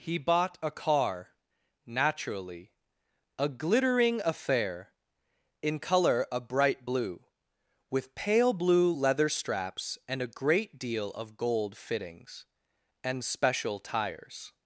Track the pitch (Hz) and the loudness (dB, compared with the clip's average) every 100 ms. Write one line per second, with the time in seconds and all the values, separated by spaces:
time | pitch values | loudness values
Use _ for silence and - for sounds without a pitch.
0 | - 170 139 170 185 - 156 - - 147 | -4 -2 2 2 2 -4 -8 -4 2 2
1 | 117 92 92 _ _ _ _ _ - 120 | 2 -2 -12 _ _ _ _ _ -8 0
2 | 147 - - 101 92 87 92 _ _ _ | 0 0 -6 -6 -6 -12 -16 _ _ _
3 | _ _ _ - 147 123 156 233 254 247 | _ _ _ -4 -4 -2 2 2 4 2
4 | 233 233 165 - - 127 101 87 98 _ | 2 2 -2 -2 0 0 0 -6 -14 _
5 | _ _ _ _ _ _ 151 151 - 185 | _ _ _ _ _ _ -4 -4 0 4
6 | 170 123 127 123 120 131 139 - 123 127 | 4 2 0 -6 -2 2 2 0 -2 -2
7 | 107 85 _ _ _ _ _ _ _ 131 | -2 -6 _ _ _ _ _ _ _ -4
8 | - - 208 220 247 190 180 175 175 156 | -4 -8 0 4 4 2 4 6 6 4
9 | 135 135 151 - - 101 92 - - - | 2 4 2 0 -4 -2 -4 -6 -10 -12
10 | - 131 123 - 139 175 220 135 123 113 | -8 -6 -6 -2 2 2 0 -8 -4 -2
11 | 101 - 110 110 120 113 104 104 - 110 | -4 -6 -10 -4 0 0 -2 -6 -6 -6
12 | 90 85 - - - _ _ _ _ _ | -6 -12 -18 -18 -20 _ _ _ _ _
13 | 131 131 120 - 131 123 117 101 - 113 | -6 -4 -6 0 2 2 -4 -6 -4 -2
14 | 104 82 - - - _ | -2 -6 -16 -16 -18 _